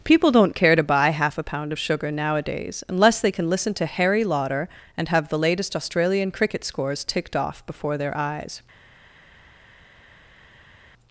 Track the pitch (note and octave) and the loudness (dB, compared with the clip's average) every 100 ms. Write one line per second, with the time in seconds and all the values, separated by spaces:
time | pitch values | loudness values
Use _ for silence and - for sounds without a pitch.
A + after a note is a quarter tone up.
0 | - D#4+ E4 A#3 F#3+ - E3+ E3 D3+ C#3+ | 6 6 8 6 6 4 6 6 4 2
1 | D3 D3+ D3+ - D3+ D3 D3+ D3+ - D3+ | 2 2 -2 -2 -8 -6 -6 -6 -4 -2
2 | D3+ D3+ D3+ D3+ D3 - - - - F#3 | -2 -4 -2 -2 -2 -6 -8 -10 -6 4
3 | A3 A3 G#3 F#3+ E3 F#3 A3 G3 D#3+ - | 4 4 -2 0 -2 -2 -2 -4 -4 0
4 | F3+ G#3 G#3+ D3 C3+ C3+ E3+ - - - | 0 2 0 -2 -2 -4 -6 -12 -14 -8
5 | D#3+ E3 D3+ D#3 D#3+ F3+ F#3+ D#3+ - F3 | 0 0 0 0 0 0 -4 -6 -4 0
6 | F3 G3 F#3+ - G#3+ - - - C3+ C#3+ | 0 0 -2 -2 -2 -2 -8 -6 -6 -4
7 | - F#3 - D3 C#3+ - - - D3+ D3 | -4 -6 -4 -4 -4 -6 -16 -8 -6 -4
8 | C#3+ D3+ D3 D3+ - - - - - - | -4 -4 -4 -6 -10 -16 -20 -20 -20 -20
9 | - - - - - - - - - - | -20 -20 -20 -20 -20 -20 -20 -20 -20 -20
10 | - - - - - - - - - _ | -20 -20 -20 -20 -20 -20 -20 -20 -20 _
11 | _ | _